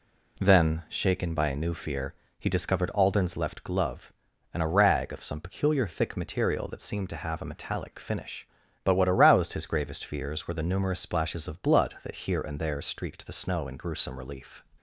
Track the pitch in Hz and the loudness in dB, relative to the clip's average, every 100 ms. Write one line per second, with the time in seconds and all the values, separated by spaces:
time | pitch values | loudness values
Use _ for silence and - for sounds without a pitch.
0 | _ _ _ - 95 92 80 80 - - | _ _ _ 0 8 8 8 2 -4 -2
1 | 98 90 85 80 76 69 82 80 - 67 | 0 2 0 0 0 0 -2 -2 -4 -4
2 | 67 - _ _ 101 92 - 92 - 104 | -4 -8 _ _ 0 0 2 0 0 4
3 | 98 98 90 87 78 - - 92 76 64 | 4 4 0 0 -4 -4 -4 0 0 -4
4 | - _ _ _ _ 85 80 90 101 71 | -14 _ _ _ _ -2 2 4 4 4
5 | 65 71 - 76 - - 147 151 98 - | -2 -8 -6 -8 -8 0 0 2 -2 -2
6 | 117 - 110 - 104 76 - - - 104 | -2 -2 -6 -2 0 0 -4 -6 -4 -4
7 | 95 78 82 82 76 78 - 101 - - | -4 -6 -6 -6 -6 -10 -6 -6 -6 -14
8 | - 104 - - - _ _ _ 95 92 | -6 -6 -6 -14 -16 _ _ _ 0 4
9 | 92 95 151 110 85 82 - 80 71 71 | 4 6 6 6 4 -4 -2 -2 -2 -6
10 | - 73 67 76 - 80 82 95 95 90 | -6 -6 -4 -6 -6 -2 0 0 0 -2
11 | - 85 82 85 85 80 147 147 69 - | 0 0 0 -4 -6 -4 2 2 2 -6
12 | - - - 85 - 73 80 71 - - | -12 -8 -2 -2 -2 -4 -2 -2 -4 -6
13 | 85 - - - - 87 67 65 85 78 | -8 -8 -6 -4 0 -2 -2 -6 -6 -2
14 | - 65 64 69 - - _ _ | -2 -4 -8 -10 -12 -20 _ _